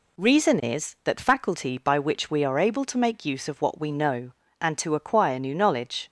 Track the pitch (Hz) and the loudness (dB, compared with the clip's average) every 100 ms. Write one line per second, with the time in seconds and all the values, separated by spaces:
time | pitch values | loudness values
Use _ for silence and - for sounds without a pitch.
0 | _ - 208 294 320 214 120 135 - - | _ 0 4 4 4 2 0 -4 -8 -4
1 | - - - 262 - 175 131 127 - 143 | -4 0 2 2 0 -4 -4 -2 2 2
2 | 143 - - 151 139 135 208 240 269 247 | 0 -2 -2 0 0 2 0 0 -4 0
3 | 240 226 151 135 - 143 143 - 151 147 | 0 0 -6 -6 -8 -2 -2 -2 -6 0
4 | 147 123 123 _ _ _ 165 151 165 151 | 0 -2 -8 _ _ _ -4 -2 -4 -4
5 | - 220 175 131 135 156 208 131 123 - | 2 2 2 0 -4 0 2 2 -4 -10
6 | - | -10